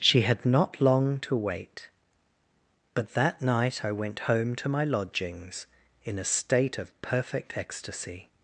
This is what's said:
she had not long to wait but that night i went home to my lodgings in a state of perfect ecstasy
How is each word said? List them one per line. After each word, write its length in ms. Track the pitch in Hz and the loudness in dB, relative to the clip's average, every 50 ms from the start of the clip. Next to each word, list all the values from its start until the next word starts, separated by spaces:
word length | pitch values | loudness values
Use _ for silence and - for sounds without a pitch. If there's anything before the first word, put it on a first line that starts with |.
| - | 4
she 180 | - - 127 | 6 4 6
had 260 | 104 101 - - - | 4 4 2 2 2
not 340 | 127 123 139 185 - - - | 4 4 4 4 2 0 2
long 380 | 139 131 131 131 135 139 139 135 | 4 4 6 4 2 0 0 -4
to 160 | - - 139 | -2 -2 -2
wait 540 | 117 104 98 90 87 98 _ _ - - - _ _ _ _ _ _ _ _ _ _ _ _ _ _ _ _ _ _ _ _ _ | -2 0 -2 -4 -4 -8 _ _ -18 -20 -20 _ _ _ _ _ _ _ _ _ _ _ _ _ _ _ _ _ _ _ _ _
but 180 | 123 107 - - | -4 -4 -2 0
that 260 | 120 131 170 - - | 2 2 2 2 0
night 460 | 131 127 123 117 120 127 - - - | 0 2 2 4 2 0 0 -2 -4
i 60 | 107 | -4
went 400 | 104 104 107 107 101 - - - | -2 -2 -4 -6 -6 -4 0 2
home 260 | 117 113 117 120 120 | 2 2 2 -2 -4
to 120 | - - 139 | -4 -4 -2
my 140 | 139 143 | -2 0
lodgings 840 | 151 151 131 104 98 90 - - 95 87 87 85 90 92 - - - _ _ _ _ _ _ _ _ | 0 0 0 0 -2 -2 -4 -4 -4 -4 -6 -10 -14 -12 -14 -14 -16 _ _ _ _ _ _ _ _
in 140 | - 101 95 | -6 -6 -4
a 60 | 92 | -2
state 540 | - - - - - 131 123 131 131 - - | -2 -4 -4 0 2 4 4 4 2 -2 -6
of 120 | 92 - _ _ | -10 -10 _ _
perfect 560 | - - 127 127 127 - - 135 - _ - - | -6 -2 -2 -2 -2 -2 -6 -6 -6 _ -8 -8
ecstasy 720 | 90 - - - - - 98 - - 92 90 92 - _ _ _ | -8 -8 -10 -12 -10 -12 -10 -10 -12 -12 -12 -14 -16 _ _ _